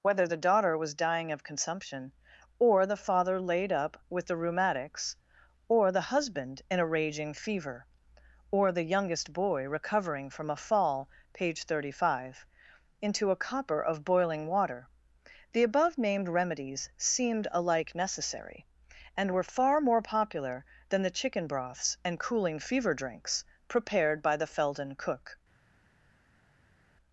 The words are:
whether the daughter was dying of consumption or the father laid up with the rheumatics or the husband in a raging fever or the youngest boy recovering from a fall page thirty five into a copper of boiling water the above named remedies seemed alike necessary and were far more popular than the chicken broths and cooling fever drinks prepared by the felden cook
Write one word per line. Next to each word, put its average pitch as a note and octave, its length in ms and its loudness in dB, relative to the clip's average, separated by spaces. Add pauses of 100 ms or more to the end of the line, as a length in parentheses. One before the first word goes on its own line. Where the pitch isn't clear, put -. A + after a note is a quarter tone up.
whether F#3+ 240 4
the E3 140 -4
daughter F3+ 380 4
was D#3 160 -4
dying E3 360 -2
of D3 140 -6
consumption C#3 680 -8 (440)
or G3+ 280 6
the G3+ 100 -2
father F#3 420 2
laid F#3 320 0
up D#3 380 -2
with F3 200 -4
the F3+ 80 0
rheumatics E3+ 840 -2 (500)
or G#3+ 240 6
the F#3 160 0
husband E3 640 -2
in F#3 100 2
a E3+ 60 4
raging D#3 480 -2
fever C#3 520 -6 (640)
or G3 220 4
the E3+ 160 -2
youngest E3+ 460 0
boy E3 320 0
recovering D3+ 640 -2
from D#3 200 -8
a D3 60 -2
fall D3 540 0 (240)
page E3+ 300 -4
thirty D3+ 500 0
five C3 320 -8 (560)
into G#3 280 0
a F#3 60 4
copper B3 460 -2
of D3+ 240 -2
boiling E3 420 2
water D#3+ 400 -2 (640)
the A#3 120 4
above C#4+ 340 2
named G3+ 320 0
remedies D3+ 680 -2
seemed A3+ 560 0
alike E3+ 420 0
necessary - 720 -6 (520)
and F#3+ 180 0
were F#3 80 2
far C4+ 400 2
more A#3 220 4
popular D#3 600 -2 (260)
than G3 120 2
the F#3 160 -2
chicken G3+ 300 -2
broths B2+ 560 -4
and F3 160 -4
cooling F3+ 400 -2
fever A#3+ 340 0
drinks B2+ 500 -6 (240)
prepared D#3+ 540 0
by D3+ 140 2
the D3+ 120 -2
felden C#3+ 460 -2
cook - 460 -8 (1700)